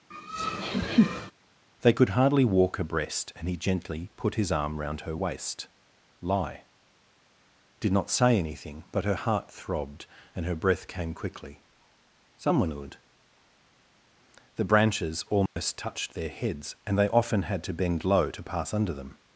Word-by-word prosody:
They 120 - +9
could 125 +2 +5
hardly 135 +1 +5
walk 95 -4 +4
abreast, 80 - -2
and 85 - -8
he 90 - -1
gently 85 -2 -3
put 110 -3 -2
his 105 -5 0
arm 75 0 -1
round 75 0 -5
her 80 - -6
waist; - - -4 0.5
lie 95 -2 -2 1.2
did - - +1
not 100 -2 +2
say 125 -3 +6
anything, 75 -2 -7
but 100 -2 -1
her 100 -1 +2
heart 95 - -1
throbbed, 70 0 -7 0.3
and 85 - -4
her 90 -1 -2
breath 95 +2 +1
came 85 -3 -6
quickly; 70 +1 -10 0.7
someone 80 -3 +1
would 70 -1 -12 1.6
the - - 0
branches 105 -7 +3
almost 100 -2 +1
touched - - -5
their - - -4
heads, 75 -1 -5
and 100 -1 0
they 100 0 +5
often 115 -3 +3
had 95 -5 -4
to 95 - -4
bend 85 -2 -1
low 95 +1 +4
to - - -10
pass - - -4
under 105 -5 0
them. 70 -1 -13
90 Hz, 145 wpm, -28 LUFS, 80-105 Hz, 1.6 s, They